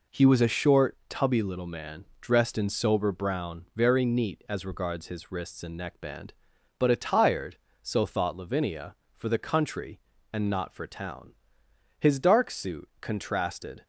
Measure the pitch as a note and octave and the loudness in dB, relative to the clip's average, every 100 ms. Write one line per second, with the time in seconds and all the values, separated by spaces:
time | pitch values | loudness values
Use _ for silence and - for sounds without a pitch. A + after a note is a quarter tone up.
0 | _ - C3+ B2+ A#2 - D3 C#3 C3+ - | _ 6 6 8 4 4 4 6 4 -2
1 | _ - C3+ B2 G2+ F2+ F2 E2 D#2 D#2 | _ -2 2 2 0 -4 -6 -8 -10 -12
2 | - - - A#2+ A#2 - G2+ - A2+ G#2+ | -16 -20 4 4 4 0 -2 0 2 2
3 | G#2 F#2 G2 F#2 F2 E2+ E2+ G#2+ A#2+ C3 | 2 -2 -4 -4 -6 -10 -12 0 2 2
4 | B2+ A#2+ A2 - - G2+ F#2+ F2 F2+ E2+ | 2 0 -2 -6 -6 -6 -6 -4 -4 -4
5 | - E2+ - F2+ E2+ - E2 E2+ F2 _ | -8 -12 -8 -8 -8 -10 -10 -8 -10 _
6 | D2+ C#2+ - _ _ _ _ _ B2 A#2+ | -12 -10 -14 _ _ _ _ _ 2 2
7 | - G#3 G3 E2 D2 - _ _ - A2+ | 2 2 2 0 -6 -16 _ _ -4 -2
8 | G#2+ - F2+ E2+ F2+ C3+ B2 D#2 D#2 - | 0 -2 -2 -4 -6 -2 -2 -6 -12 -16
9 | _ _ A2+ A2 - D#3+ D#3 - - - | _ _ -2 -2 0 0 0 -4 -10 -16
10 | _ _ _ G#2+ G#2 F#2+ - - D#2+ - | _ _ _ -4 -2 -2 -4 -10 -12 -8
11 | F#2+ B1+ - _ _ _ _ _ _ _ | -10 -10 -16 _ _ _ _ _ _ _
12 | D3+ C#3 F3 A3+ B3 - F#2+ D#2 - _ | 2 4 4 4 2 -6 -8 -8 -12 _
13 | - G#2+ - G2 F2 - D2 D2 | -6 -6 -2 -4 -4 -6 -12 -14